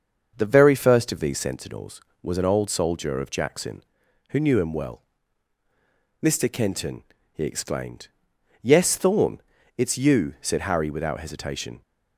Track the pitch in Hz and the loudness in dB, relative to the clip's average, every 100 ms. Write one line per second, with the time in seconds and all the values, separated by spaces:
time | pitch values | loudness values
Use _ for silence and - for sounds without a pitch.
0 | _ _ _ - 104 139 143 135 127 120 | _ _ _ -4 4 8 8 6 4 4
1 | - 87 76 65 67 62 - 53 50 - | 2 -4 -4 -4 -6 -8 -12 -12 -14 -18
2 | _ _ - 87 92 104 104 - 82 85 | _ _ -6 -2 2 0 0 -2 -2 -2
3 | 76 65 69 - 76 - - 50 _ _ | -4 -6 -6 -6 -6 -6 -12 -12 _ _
4 | _ _ _ 143 151 117 82 78 65 58 | _ _ _ -2 2 2 0 -4 -8 -12
5 | _ _ _ _ _ _ _ _ _ _ | _ _ _ _ _ _ _ _ _ _
6 | _ _ 156 - 120 - 104 92 76 60 | _ _ 0 0 -2 0 -2 -2 -8 -10
7 | _ _ _ - 73 - - 71 62 58 | _ _ _ -6 -6 -6 -8 -8 -8 -14
8 | - _ _ _ _ _ 110 156 180 - | -20 _ _ _ _ _ 4 6 6 0
9 | 190 208 85 53 _ _ _ - 123 - | 0 2 0 -2 _ _ _ -4 -4 2
10 | 139 135 71 69 - 80 92 87 78 76 | 4 4 2 -6 -4 -4 0 -2 -2 -4
11 | 80 65 78 73 73 69 60 60 _ _ | -4 -6 -10 -10 -10 -8 -10 -14 _ _
12 | _ | _